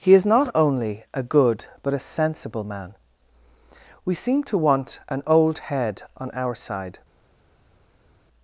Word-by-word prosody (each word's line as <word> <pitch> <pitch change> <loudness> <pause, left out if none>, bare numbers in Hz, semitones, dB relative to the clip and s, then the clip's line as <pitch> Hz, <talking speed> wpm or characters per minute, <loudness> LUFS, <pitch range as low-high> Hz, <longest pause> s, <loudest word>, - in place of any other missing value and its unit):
'He 190 0 +9
is 190 - +5
not 240 +6 +4
only 120 -9 +1
a 135 - -3
good, 125 -3 +2 0.2
but 140 - -2
a 140 - 0
sensible 155 -6 -1
man. 100 -1 -10 1.1
We 180 - -1
seem 265 +9 +2
to 215 - -1
want 140 -5 +1
an 135 - -4
old 160 0 +4 0.2
head 115 -7 -3 0.2
on 130 0 -7
our 130 -1 -3
side. 100 -5 -4
135 Hz, 140 wpm, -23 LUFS, 115-160 Hz, 1.1 s, He